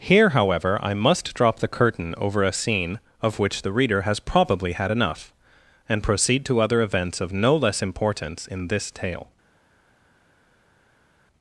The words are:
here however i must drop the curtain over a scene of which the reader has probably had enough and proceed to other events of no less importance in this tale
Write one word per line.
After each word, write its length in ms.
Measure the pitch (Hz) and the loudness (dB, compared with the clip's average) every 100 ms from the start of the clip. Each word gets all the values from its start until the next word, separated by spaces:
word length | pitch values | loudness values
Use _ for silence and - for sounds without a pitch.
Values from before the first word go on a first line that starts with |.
here 260 | - 190 220 | 6 6 6
however 500 | 131 98 85 92 107 | 4 4 2 0 0
i 140 | 98 | -2
must 400 | 101 120 180 - | 2 2 2 -4
drop 240 | - 117 - | 2 2 2
the 80 | 113 | -4
curtain 480 | - 117 - 85 - | 2 0 0 -8 -4
over 240 | 101 101 | -2 0
a 100 | 95 | 0
scene 480 | - - 104 85 104 _ _ | 0 -2 -2 -2 -8 _ _
of 160 | 113 - | -4 0
which 240 | 98 - | -2 -2
the 100 | 98 | -4
reader 300 | 104 131 98 | 0 2 0
has 180 | 92 104 | 0 -4
probably 520 | - 180 185 92 90 | 0 2 2 0 -2
had 200 | 87 98 | -4 -2
enough 440 | 113 101 78 - _ _ _ _ _ - | 0 0 -4 -14 _ _ _ _ _ -4
and 120 | 107 | -2
proceed 440 | - 101 - 127 | 0 0 2 0
to 160 | 143 120 | 0 0
other 200 | 110 117 | 2 2
events 380 | 107 95 90 - | 2 0 -2 -4
of 140 | 90 | -6
no 240 | 98 117 156 | 0 2 2
less 240 | 117 - | 2 0
importance 640 | 98 - 107 104 78 76 - | -6 -2 -4 -2 -8 -10 -10
in 220 | 92 90 | -8 -4
this 240 | 104 - | -4 -4
tale 400 | - 95 85 - _ _ _ _ _ _ _ _ _ _ _ _ _ _ _ _ _ _ _ _ _ | -8 -8 -8 -12 _ _ _ _ _ _ _ _ _ _ _ _ _ _ _ _ _ _ _ _ _